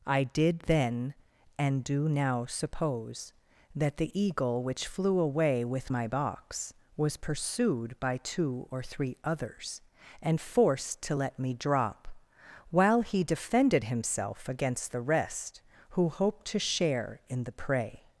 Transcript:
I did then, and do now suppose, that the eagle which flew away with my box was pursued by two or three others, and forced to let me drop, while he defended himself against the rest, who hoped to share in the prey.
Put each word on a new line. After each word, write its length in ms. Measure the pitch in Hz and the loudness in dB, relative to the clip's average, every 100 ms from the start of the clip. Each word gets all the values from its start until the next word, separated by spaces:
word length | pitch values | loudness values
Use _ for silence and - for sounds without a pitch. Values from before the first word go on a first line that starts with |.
I 180 | - 139 | 0 0
did 380 | 131 - 160 170 | 2 2 2 2
then, 520 | - 160 120 120 127 - _ _ _ - | 2 2 2 -2 -6 -8 _ _ _ -2
and 260 | 143 135 | 0 0
do 260 | 123 143 156 | 0 0 2
now 360 | 143 135 123 | 2 2 0
suppose, 880 | 120 - 151 - 160 120 113 117 - _ _ _ _ | -2 -6 -6 -2 -2 -2 -6 -12 -14 _ _ _ _
that 220 | 143 147 - | -2 -2 0
the 140 | 160 190 | -2 0
eagle 440 | 202 156 127 120 | 0 2 0 0
which 240 | 127 131 - | -2 -4 -6
flew 320 | - 190 190 | 0 2 4
away 440 | 156 139 156 127 | 2 4 4 2
with 280 | 120 131 - | 0 -4 -2
my 180 | 123 117 | -2 0
box 680 | 127 135 - _ - - - _ - | 0 -2 -4 _ -10 -10 -14 _ -2
was 200 | 151 - | -2 -2
pursued 800 | - - - - 240 127 117 - | -6 -4 -4 0 2 0 -4 -6
by 180 | 131 127 | -4 -4
two 480 | - - 151 123 - | -4 -2 -2 -2 -6
or 120 | 131 | -8
three 340 | 123 - 135 - | -8 -4 -4 -4
others, 580 | 151 160 110 - - - - _ - - | -4 -4 -6 -8 -14 -14 -18 _ -20 -6
and 200 | 156 160 | 0 0
forced 600 | - - 208 131 - - | 2 4 4 4 -4 -10
to 120 | - | -4
let 260 | 147 135 - | -2 -2 -2
me 140 | 131 | -4
drop, 560 | 120 147 139 110 - - - _ _ - - - | -2 0 2 2 -4 -14 -14 _ _ -20 -20 0
while 320 | 165 196 233 | 4 6 6
he 200 | 226 190 | 2 0
defended 600 | 170 160 - 233 269 160 | 0 -2 2 4 6 4
himself 640 | 113 233 - - 101 - - | 2 -2 -2 -4 -4 -6 -8
against 440 | 127 135 123 - | -2 -2 -2 -4
the 80 | 123 | -4
rest, 600 | 120 156 101 - - - _ - - | 2 2 2 -6 -12 -16 _ -20 -4
who 180 | - 175 | 0 0
hoped 380 | - 196 - - | 2 0 0 -6
to 120 | 208 | -2
share 640 | - - 170 127 101 107 _ | -2 2 2 2 -2 -10 _
in 160 | 123 | -4
the 80 | 123 | -4
prey. 540 | - - 135 110 - _ _ | -6 -2 0 -2 -8 _ _